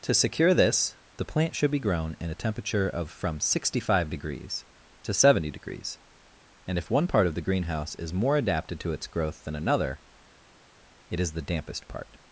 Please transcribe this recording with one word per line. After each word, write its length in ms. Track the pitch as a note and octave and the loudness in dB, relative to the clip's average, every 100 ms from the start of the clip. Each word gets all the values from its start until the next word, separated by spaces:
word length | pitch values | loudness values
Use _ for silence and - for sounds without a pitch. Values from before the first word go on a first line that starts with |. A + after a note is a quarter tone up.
To 120 | - | 2
secure 400 | A#2+ A2+ - E3+ | 2 2 4 4
this, 400 | D#3 F#2+ - - - - - | 6 6 4 -2 -6 -20 -8
the 80 | |
plant 280 | F#2 D3+ E3 | -2 0 0
should 160 | - D3 | 2 0
be 160 | C#3+ | 2
grown 320 | A#2 E2+ D#2+ - | 2 0 -2 -4
in 120 | E2+ | -6
a 40 | |
temperature 540 | D#2 A2+ G#2+ - G#2 F#2+ | -2 -4 -4 -2 0 0
of 220 | - D#2+ | -2 -6
from 280 | - F2+ D#2 | -4 -4 -2
sixty 380 | - E3 - B2 | -2 -2 -2 -4
five 320 | - F#2+ D#2+ | 2 2 2
degrees 560 | D#2 D2+ C#2 - - - - - - | -4 -6 -8 -8 -10 -12 -20 -20 -12
to 100 | - | -6
seventy 380 | G2+ C#3 A2+ D2+ | 4 6 6 0
degrees, 480 | - - - - - - - - - - - | -6 -10 -10 -10 -14 -20 -20 -20 -20 -20 -14
and 140 | - F2+ | -4 -2
if 100 | - | 0
one 160 | B2 | 0
part 220 | F3 A#2 F2+ | 4 4 4
of 80 | |
the 60 | D#2+ | 2
greenhouse 520 | D#2+ F#2+ E2 D#2+ D2 | 0 0 0 -2 -4
is 160 | - E2 | -6 -4
more 240 | F2+ B2 | 0 2
adapted 440 | D3 A2 D#2+ - E2 | 2 2 0 -2 -6
to 140 | E2+ | -4
its 120 | D2+ | -4
growth 380 | - E2 D#2 - | -4 -2 -2 -4
than 120 | - | -8
another, 460 | D2+ F2 C#3 C#2+ C2+ - - - - - - - - - - - | -4 0 0 0 -4 -14 -20 -20 -20 -20 -20 -20 -20 -20 -20 -6
it 100 | E2 | -2
is 140 | F2 | -2
the 80 | D#2+ | -2
dampest 460 | D2 E2 - - - | -2 -4 -4 -12 -8
part. 320 | - - - - | -10 -10 -16 -20